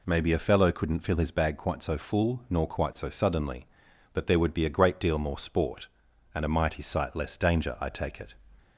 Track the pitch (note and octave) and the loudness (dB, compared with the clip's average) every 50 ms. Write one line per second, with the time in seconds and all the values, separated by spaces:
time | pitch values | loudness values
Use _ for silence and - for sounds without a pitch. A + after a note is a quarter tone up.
0 | _ F#2+ E2+ E2+ D#2+ E2 E2 D#2+ - - G#2 G2 F#2+ F2 D#2+ - - D2+ D#2+ D#2+ | _ 0 0 2 4 2 2 2 4 4 6 6 6 4 2 0 -2 -2 -2 -4
1 | - - F2+ D#2+ E2 D#2 - E2+ D#2+ D#2 D2+ - - - D2+ - - - D#2+ D2 | -2 -2 0 0 0 0 0 0 0 0 -2 -4 -4 -6 -4 -4 -4 -6 -6 -6
2 | - - - G#2 A2 A#2 B2+ B2 - - F2+ E2 D#2+ - - - E2 C#2 - - | -4 -2 0 0 0 0 -2 -6 -6 -2 0 0 0 0 0 -2 -2 -2 -2 -6
3 | - C2+ - - A2 G2 E2 D#2+ D2 C#2 B1+ B1 - _ _ _ _ _ _ _ | -6 -4 -2 0 0 0 0 0 -2 -4 -6 -10 -14 _ _ _ _ _ _ _
4 | _ _ _ - - - F#2 E2+ E2 D#2+ - E2 D#2+ D#2 C#2+ - F#2 F#2 - - | _ _ _ -6 0 2 4 4 4 2 2 0 0 0 4 4 4 4 4 2
5 | - E2+ D#2 D#2 D2+ D2 C#2+ - - - _ F#2+ D#2 B1 - - - - _ _ | 0 0 0 0 -2 -4 -4 -6 -8 -2 _ 0 0 0 -4 -10 -16 -20 _ _
6 | _ _ _ _ _ _ _ D#2+ D2+ D2+ D#2+ E2 D#2+ D#2 - - D2 - - E2 | _ _ _ _ _ _ _ -4 -2 0 2 2 2 0 -2 -6 -6 -2 -2 -2
7 | C#2+ B1+ - D#2+ D2 - - - - F2 E2+ E2 D2 C#2+ B1 - C#2+ C#2 - - | -2 -2 -4 -6 -6 -6 -4 0 2 2 2 2 0 -2 -6 -6 -8 -8 -6 -6
8 | D2+ C#2+ - - - - - - - - - - - _ _ | -8 -8 -8 -12 -16 -16 -16 -20 -20 -20 -20 -20 -20 _ _